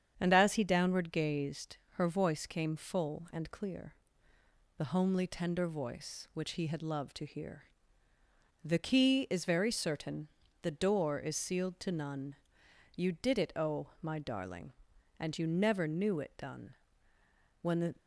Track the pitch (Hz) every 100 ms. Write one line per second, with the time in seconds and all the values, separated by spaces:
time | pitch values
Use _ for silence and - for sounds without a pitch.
0 | _ - 185 185 202 - 196 180 180 185
1 | 165 165 151 147 143 143 - - _ -
2 | 175 175 185 151 - 175 156 156 - 190
3 | 151 156 165 165 160 - 202 170 - -
4 | _ _ _ _ _ _ _ - 147 185
5 | 185 185 180 - 175 175 175 156 123 123
6 | - - - 160 151 - 156 156 160 151
7 | 127 - 151 147 156 - - _ _ _
8 | _ _ _ _ _ _ 151 165 - 262
9 | 262 269 - 180 - 170 220 - 175 147
10 | - 151 151 _ _ _ 170 147 190 208
11 | 156 143 151 156 - 185 185 180 - 165
12 | 143 139 139 139 _ _ - - - -
13 | 180 170 254 233 156 - 156 147 143 -
14 | 160 156 139 107 92 90 - - - -
15 | _ _ 160 151 160 170 208 196 156 160
16 | 214 165 - - 135 127 120 - _ _
17 | _ _ _ _ _ _ 170 170 170 -